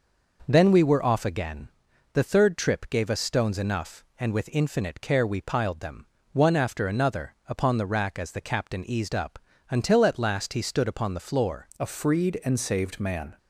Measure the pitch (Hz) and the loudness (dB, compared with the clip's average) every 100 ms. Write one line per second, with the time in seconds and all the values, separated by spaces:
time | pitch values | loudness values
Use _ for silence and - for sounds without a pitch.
0 | _ _ _ _ - 147 196 185 147 143 | _ _ _ _ 4 6 8 6 6 2
1 | 123 113 104 90 80 76 - _ _ _ | 2 0 -2 -4 -8 -10 -16 _ _ _
2 | _ - 131 190 208 170 - 113 - 117 | _ -2 2 4 4 2 -2 -2 -2 -2
3 | 110 113 - 131 110 98 101 95 80 - | 0 -2 0 0 0 0 -2 -2 -6 -16
4 | _ _ 123 107 - 151 147 - 92 - | _ _ -2 -2 -2 -2 0 -2 -6 -8
5 | - 139 113 101 - 127 107 82 82 58 | -2 0 2 -2 -2 -2 -2 -4 -12 -14
6 | - _ _ 135 156 170 123 - 98 104 | -20 _ _ 2 4 4 0 -2 -2 0
7 | 135 85 71 _ - 120 135 120 98 107 | 0 -2 -10 _ -12 -2 0 0 0 -2
8 | 98 - 87 - - 113 - 95 92 120 | -2 -6 -8 -10 -6 -6 -4 -8 -4 -6
9 | 104 107 78 - _ _ _ 123 - 226 | -4 -4 -6 -12 _ _ _ -4 4 6
10 | 208 - 113 101 - 123 - - 113 - | 4 2 -2 -2 -4 -6 -4 -2 -2 -2
11 | 110 87 - 139 104 71 - - - - | -4 -4 -4 -2 -2 -4 -16 -8 -8 -2
12 | 151 160 180 175 131 127 - 98 95 - | 0 2 0 -2 -2 -2 0 -2 -2 -4
13 | 98 87 76 - | -4 -4 -8 -14